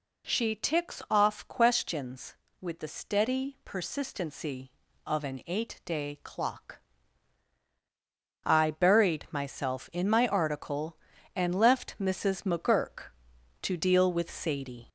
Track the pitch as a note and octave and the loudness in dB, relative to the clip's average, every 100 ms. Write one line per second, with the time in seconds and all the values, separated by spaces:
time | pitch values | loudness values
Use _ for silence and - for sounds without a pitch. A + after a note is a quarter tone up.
0 | _ _ - - A3+ A3 - E4 E4+ - | _ _ -6 -2 -2 -2 0 0 -2 -14
1 | - G#3+ G#3 - - - A#3 A#3+ - D#3 | 0 4 4 2 -16 2 2 2 -4 -6
2 | B2+ B2+ - - _ _ F#3 E3 D3+ - | -6 -10 -14 -18 _ _ -8 -6 -8 -10
3 | - G3+ A3 C4 C4+ - - F#3+ - - | -2 0 2 0 -4 -10 -8 -8 -6 -6
4 | C4+ - D#3+ - D#3 C3 C3+ _ _ _ | -6 -4 -6 -4 -6 -6 -12 _ _ _
5 | - D#3 C#3+ C3 - F#3+ A3+ - - D#3 | -4 -2 -2 -8 -4 -4 -4 -10 -6 -4
6 | D3 D3 - - C#3 - - - _ _ | -4 -8 -12 -4 -4 -4 -18 -20 _ _
7 | _ _ _ _ _ _ _ _ _ _ | _ _ _ _ _ _ _ _ _ _
8 | _ _ _ _ - D#3 D#3 D3+ F3+ G#3+ | _ _ _ _ 2 4 4 4 6 6
9 | G3 D#3 - D3+ C#3+ - C3+ C3 - F3 | 4 0 -4 -6 -6 -4 -4 -4 -6 -2
10 | F#3+ A3 A#3+ G3 D#3+ D3 - C#3+ D#3 _ | 2 2 2 2 0 -2 -4 -4 -4 _
11 | _ - - - F3 F3+ A#3 C4 - - | _ -20 -10 -2 0 4 4 4 -2 -4
12 | F#3+ F#3 G3 F#3+ F#3+ E3+ - G3 - - | -2 0 -2 0 -2 0 2 2 0 -8
13 | - _ - - _ _ - F3 F#3 F3+ | -18 _ -20 -20 _ _ -4 0 4 4
14 | F#3 E3+ E3+ - E3 C#3+ C3 B2 A#2 | 4 2 -4 -4 -4 -4 -6 -12 -14